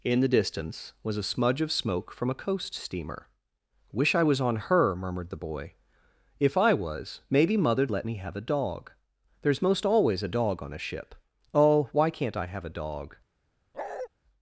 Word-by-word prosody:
In 120 +1 +3
the 135 - +5
distance 95 -10 -1
was 110 -1 -3
a 105 - -3
smudge 125 +7 +1
of 155 -1 -1
smoke 90 - -1
from 125 +1 -3
a 130 - -7
coast 195 -2 -3
steamer. 90 -4 -7 0.6
"Wish 140 +8 +3
I 170 - +5
was 145 -4 +3
on 120 -2 +1
her!" 135 - +3
murmured 90 -1 -6
the - - -8
boy. 80 0 -8 0.6
"If 140 +2 +2
I 220 +4 +7
was 80 - -5
maybe 155 +10 +5
mother'd 135 - +2
let 105 +1 -3
me 115 0 -4
have 95 -1 -9
a 105 +7 -5
dog. 140 -3 -3 0.5
There's 145 -2 +1
most 190 +2 +2
always 200 - +4
a 100 0 -5
dog 110 -6 0
on - - -9
a - - -9
ship. - - -8 0.4
Oh, 150 -1 +6
why 155 +2 +4
can't 140 -9 -4
I 95 -4 -3
have 95 -1 -9
a 80 - -11
dog?" 75 -2 -8
120 Hz, 185 wpm, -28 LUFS, 95-150 Hz, 0.6 s, I